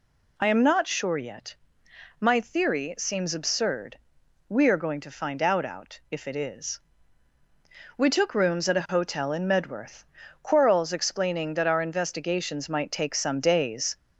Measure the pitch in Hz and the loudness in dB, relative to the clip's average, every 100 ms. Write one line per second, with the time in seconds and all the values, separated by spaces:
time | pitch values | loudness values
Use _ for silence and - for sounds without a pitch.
0 | _ _ _ _ 208 220 262 359 - - | _ _ _ _ 2 4 6 4 0 -2
1 | 190 160 120 107 - - _ _ _ - | -2 -2 -4 -12 -16 -20 _ _ _ -20
2 | - _ 220 240 220 330 359 151 143 - | -20 _ 2 2 0 -2 0 0 -4 -6
3 | - 196 180 160 - - 160 127 104 - | -6 -4 -4 -4 -4 0 0 -2 -8 -18
4 | _ _ _ _ _ 220 285 175 160 147 | _ _ _ _ _ 2 4 4 0 -4
5 | 143 - 151 139 165 190 127 92 - - | -8 -8 -6 0 2 2 -2 -10 -16 -20
6 | _ 151 143 139 139 92 - - _ _ | _ -10 -8 -6 -8 -8 -12 -12 _ _
7 | _ _ _ _ _ _ _ - - - | _ _ _ _ _ _ _ -20 -20 0
8 | 277 349 392 214 185 170 170 180 170 180 | 2 2 0 2 2 2 0 0 2 0
9 | 175 156 139 156 185 190 139 117 92 - | 0 -2 -2 -2 2 0 0 -12 -12 -20
10 | _ - - _ - 302 262 180 165 175 | _ -20 -20 _ 2 6 6 6 2 -2
11 | - - 185 170 156 156 165 160 165 175 | -4 -2 -2 -2 -2 0 2 2 0 -2
12 | 170 165 160 180 - 147 143 151 143 - | -4 -4 -4 -2 -4 -8 -4 -4 -4 -4
13 | 151 - 151 139 165 170 131 113 - - | -4 -2 -2 0 2 2 0 -4 -6 -8
14 | _ | _